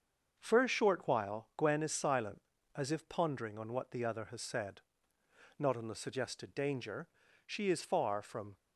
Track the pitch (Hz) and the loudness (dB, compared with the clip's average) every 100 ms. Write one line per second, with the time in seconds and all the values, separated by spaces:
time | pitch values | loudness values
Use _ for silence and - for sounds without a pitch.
0 | _ _ _ _ - 226 254 - 214 180 | _ _ _ _ 4 6 6 4 4 4
1 | - 120 101 107 - - 151 151 156 - | 2 2 2 -6 -8 2 4 4 0 0
2 | 139 131 104 - _ _ _ - 131 156 | 2 2 0 -10 _ _ _ -6 -2 -2
3 | _ - 165 123 113 107 110 123 - 127 | _ 0 0 0 -6 -8 -4 -4 -4 -4
4 | 117 110 104 117 - 123 101 95 _ _ | -2 -4 -8 -10 -4 -4 -4 -10 _ _
5 | _ _ _ _ - - 143 117 113 104 | _ _ _ _ -20 -2 0 0 -4 -8
6 | - - 117 - 104 - 143 135 113 104 | -6 -4 -4 -6 -8 -2 0 -2 -4 -8
7 | 175 _ _ _ - - 202 170 - 180 | -10 _ _ _ -10 -2 0 0 2 2
8 | 120 101 - 120 101 95 _ | 2 0 -4 -8 -8 -14 _